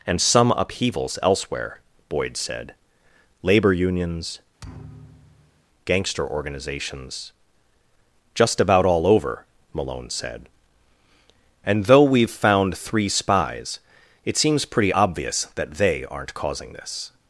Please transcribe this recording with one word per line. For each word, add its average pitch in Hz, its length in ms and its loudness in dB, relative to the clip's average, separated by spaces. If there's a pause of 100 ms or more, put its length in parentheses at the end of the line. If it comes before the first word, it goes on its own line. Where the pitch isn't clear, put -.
"And 85 120 -2
some 120 320 4
upheavals - 680 -4
elsewhere," 60 580 -2 (300)
Boyd 64 260 -4
said. 60 380 -10 (720)
"Labor 98 300 6
unions, 87 640 -2 (1500)
gangster 92 420 -2
organizations." 71 1040 -10 (1000)
"Just - 260 2
about 92 240 4
all 87 220 2
over," 69 400 2 (260)
Malone 64 380 -8
said. 58 380 -10 (1160)
"And 101 220 0
though 139 160 10
we've 127 280 4
found 98 460 2
three 104 320 -2
spies, 62 680 -2 (460)
it 113 120 -2
seems 151 280 2
pretty 101 280 0
obvious 82 680 0
that 73 180 -6
they 76 320 0
aren't 67 300 -12
causing - 380 -8
this." - 400 -14 (200)